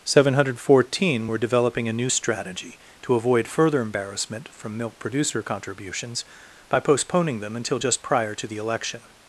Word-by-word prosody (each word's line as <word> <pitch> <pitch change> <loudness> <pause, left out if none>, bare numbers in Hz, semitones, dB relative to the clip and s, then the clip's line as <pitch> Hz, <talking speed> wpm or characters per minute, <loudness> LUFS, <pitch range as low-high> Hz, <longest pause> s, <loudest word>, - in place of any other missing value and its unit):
Seven 140 -2 +6
hundred 135 -3 +2
fourteen 130 - +4
were 115 0 -2
developing 120 -1 +1
a - - -2
new 120 +3 -2
strategy 130 - -2 0.2
to 125 - +1
avoid 120 0 +2
further 160 -4 +3
embarrassment 105 0 -5
from 110 -1 -11
milk 115 -1 -7
producer 145 -4 -1
contributions 105 +3 -6 0.5
by - - +3
postponing 165 -10 +2
them 105 +2 -8
until 120 - -2
just - - +1
prior 105 -1 0
to 130 - -6
the 110 - -9
election. 110 +1 -4
115 Hz, 160 wpm, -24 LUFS, 110-130 Hz, 0.5 s, Seven